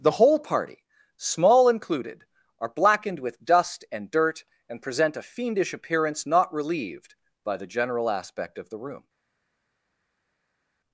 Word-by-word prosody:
The 155 - +6
whole 280 - +6
party, 300 - -5 0.3
Small 250 0 +5
included, 225 -2 -4 0.3
are 115 0 -8
blackened 205 -1 +3
with 125 -2 -9
dust 175 0 +2
and 105 -2 -9
dirt 160 0 0 0.2
and 120 -1 -12
present 155 +4 -1
a - - -9
fiendish 225 -8 -4
appearance 155 -2 -2
not 170 +2 +3
relieved 300 - -6 0.3
by 100 -2 -4
the 100 - -12
general 120 +4 -2
aspect - - -6
of - - -13
the - - -11
room. - - -13
160 Hz, 135 wpm, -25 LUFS, 130-210 Hz, 0.3 s, The